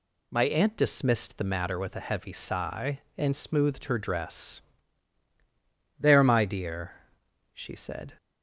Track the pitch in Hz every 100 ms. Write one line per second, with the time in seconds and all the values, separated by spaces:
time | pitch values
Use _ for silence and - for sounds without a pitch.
0 | _ _ _ 123 135 151 214 - 131 -
1 | 127 120 - - 98 95 90 90 95 117
2 | - 101 - 87 - 92 85 104 131 143
3 | _ - 139 139 - 151 147 139 - 120
4 | 98 85 80 - - - _ _ _ _
5 | _ _ _ _ _ _ _ _ _ _
6 | 147 143 135 117 101 98 87 85 85 -
7 | _ _ _ _ _ - - - - -
8 | - - _ _